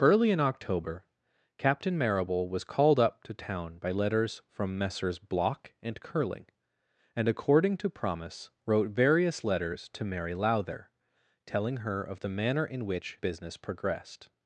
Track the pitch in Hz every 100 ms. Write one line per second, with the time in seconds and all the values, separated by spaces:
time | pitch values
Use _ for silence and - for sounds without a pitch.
0 | 143 214 226 175 139 - - 90 82 85
1 | _ _ _ _ _ - 139 143 190 175
2 | 117 98 90 90 90 92 - - 147 135
3 | 117 _ - 107 - 92 82 85 90 95
4 | 104 107 113 - _ - 98 95 98 -
5 | 92 85 - 90 92 139 - _ 113 110
6 | - 165 110 90 - _ _ _ _ _
7 | _ - 113 113 - 147 190 196 202 -
8 | 104 85 82 - - _ - 107 107 104
9 | 131 165 180 - 113 90 85 87 - -
10 | 107 92 85 87 107 113 90 78 - _
11 | _ _ _ _ - 104 110 131 110 98
12 | 92 95 101 95 113 139 156 127 104 90
13 | - - 95 82 85 - - 92 98 82
14 | - - - _